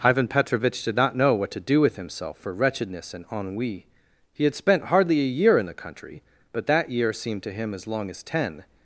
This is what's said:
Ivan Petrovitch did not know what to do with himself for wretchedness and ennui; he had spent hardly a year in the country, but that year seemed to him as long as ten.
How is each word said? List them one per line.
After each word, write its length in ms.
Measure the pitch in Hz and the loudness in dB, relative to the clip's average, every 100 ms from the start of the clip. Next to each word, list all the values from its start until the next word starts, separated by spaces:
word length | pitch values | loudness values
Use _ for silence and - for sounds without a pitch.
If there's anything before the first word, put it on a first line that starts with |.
Ivan 240 | 123 127 120 | 6 4 2
Petrovitch 560 | 143 - 113 120 - | 2 2 2 0 0
did 120 | - | -2
not 200 | 110 131 | 2 0
know 200 | 127 139 | 4 4
what 160 | 110 98 | 4 0
to 80 | 101 | -4
do 200 | 90 147 | 2 4
with 160 | 147 | 4
himself 440 | - 85 - 78 - | 0 -12 -8 -8 -8
for 140 | 101 | -8
wretchedness 600 | 92 131 131 101 87 - | 0 0 0 -6 -8 -10
and 120 | 87 - | -14 -8
ennui; 540 | 110 95 101 127 95 - _ _ _ _ | -6 -4 -4 -4 -6 -14 _ _ _ _
he 120 | - | 0
had 100 | 147 | 0
spent 300 | - - 180 | 2 2 2
hardly 340 | 120 180 175 151 | 4 4 6 4
a 60 | |
year 340 | 135 131 208 151 | 2 0 2 2
in 80 | 90 | 0
the 80 | |
country, 480 | 80 85 76 73 76 _ _ _ | -8 -14 -14 -14 -16 _ _ _
but 140 | 117 | -4
that 240 | 123 156 160 | 0 0 0
year 240 | 120 117 | 0 0
seemed 300 | 107 117 104 | -2 -6 -6
to 80 | 104 | -6
him 220 | 98 110 | -6 -6
as 120 | 98 | -6
long 240 | 110 110 98 | -6 -4 -6
as 140 | 92 | -10
ten. 400 | - 165 113 78 - _ | -4 -2 -2 -6 -18 _